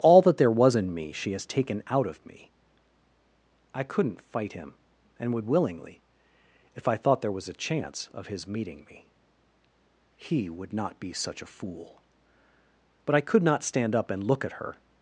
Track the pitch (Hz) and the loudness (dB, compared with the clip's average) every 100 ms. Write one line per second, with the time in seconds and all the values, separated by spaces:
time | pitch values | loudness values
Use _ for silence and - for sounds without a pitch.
0 | 160 180 185 151 127 113 131 117 92 85 | 10 10 8 4 4 6 6 4 -2 -6
1 | 78 - 107 98 - - 131 107 - 135 | -8 -8 -6 -6 -4 -4 -2 -4 -2 -2
2 | 104 78 - - - _ _ _ _ _ | -2 -8 -20 -20 -20 _ _ _ _ _
3 | _ _ _ _ _ _ _ 127 135 - | _ _ _ _ _ _ _ -8 -4 -2
4 | 147 87 _ 117 104 92 73 - _ _ | -2 -4 _ -6 -6 -10 -14 -18 _ _
5 | _ _ 120 117 107 160 139 82 - - | _ _ -6 -4 -2 0 0 -6 -16 -20
6 | _ _ _ _ _ _ _ - - 113 | _ _ _ _ _ _ _ -4 -2 0
7 | 139 127 110 95 92 85 - 160 73 - | 0 0 0 -6 -10 -12 -6 -6 -6 -12
8 | - - 95 98 95 107 95 76 71 - | -14 -14 -12 -12 -8 -8 -8 -12 -20 -20
9 | _ _ _ _ _ _ _ _ _ _ | _ _ _ _ _ _ _ _ _ _
10 | _ _ - 156 90 82 92 104 101 - | _ _ -4 -4 -4 -10 -8 -6 -8 -8
11 | 92 82 - - - - 101 82 - - | -12 -8 -10 -10 -18 -14 -12 -12 -16 -20
12 | _ _ _ _ _ _ _ _ _ _ | _ _ _ _ _ _ _ _ _ _
13 | - 147 147 220 165 147 - 135 117 113 | 2 2 4 4 4 2 0 -2 0 0
14 | - 98 101 135 - - - - _ _ | -2 -4 0 0 -2 -8 -12 -14 _ _